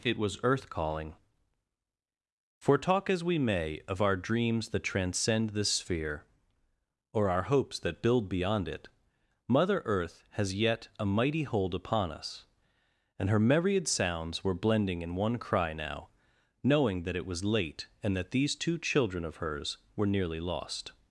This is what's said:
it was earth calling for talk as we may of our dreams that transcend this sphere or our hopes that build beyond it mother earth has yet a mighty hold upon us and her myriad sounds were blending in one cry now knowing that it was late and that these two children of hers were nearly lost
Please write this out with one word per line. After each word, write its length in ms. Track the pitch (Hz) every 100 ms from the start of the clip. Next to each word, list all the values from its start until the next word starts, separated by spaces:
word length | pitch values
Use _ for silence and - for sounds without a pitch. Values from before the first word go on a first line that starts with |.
it 140 | 123 101
was 220 | 104 -
earth 280 | 123 131 -
calling 460 | - 78 78 78 - _ _ _ _ _ _ _ _ _ _ _ _ _ _
for 180 | - 139
talk 300 | 175 190 190
as 140 | 185
we 140 | 170 170
may 440 | 123 92 78 78 -
of 140 | 92
our 140 | 101
dreams 540 | 95 90 113 117 113 110
that 140 | 98
transcend 680 | - 101 92 - - 110 110
this 220 | 104 101
sphere 520 | - - 85 78 73 - _ _ _ _ _ _ _ _
or 160 | 113 101
our 140 | 90
hopes 340 | 90 139 - -
that 220 | 87 82
build 260 | 117 123 95
beyond 400 | 95 90 107 80
it 220 | 76 - _ _ _ _ _ -
mother 360 | 131 185 202
earth 380 | - 98 85 - _
has 240 | - 101
yet 320 | 95 110 113 - -
a 80 |
mighty 380 | 101 101 135 160
hold 320 | 135 107 92
upon 360 | 90 - 113 90
us 360 | 64 - - - _ _ _ _ _ _ -
and 100 | 95
her 100 | 107
myriad 480 | 110 151 185 196 160
sounds 560 | - 92 85 82 85
were 120 | 95
blending 480 | 90 110 110 98 87
in 120 | 82
one 220 | 90 107 120
cry 340 | - 104 82
now 380 | 78 76 73 - _ _ _ _ _
knowing 400 | 120 147 123 90
that 140 | 87 87
it 100 | 95
was 160 | 85
late 420 | 101 110 80 - - _
and 160 | 107 92
that 140 | 90
these 240 | 123 143
two 240 | - - 170
children 440 | - 151 113 90
of 120 | 82
hers 420 | - 82 73 73 - _
were 120 | - 101
nearly 320 | 98 90 80
lost 540 | 87 78 - - - _ _